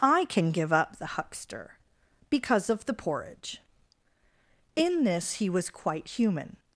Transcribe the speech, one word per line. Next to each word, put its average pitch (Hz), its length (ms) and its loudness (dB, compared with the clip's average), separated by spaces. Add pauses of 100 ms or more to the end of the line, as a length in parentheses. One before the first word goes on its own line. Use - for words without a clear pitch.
I 311 240 4
can 165 260 0
give 160 220 0
up - 240 2
the 156 80 -10 (120)
huckster, - 600 -12 (520)
because 254 400 2
of 214 160 -2
the 262 80 -2
porridge." - 680 -8 (1120)
In 339 280 2
this 175 300 0
he 208 160 -2
was 180 200 -2
quite - 380 -6
human! 196 500 -2 (180)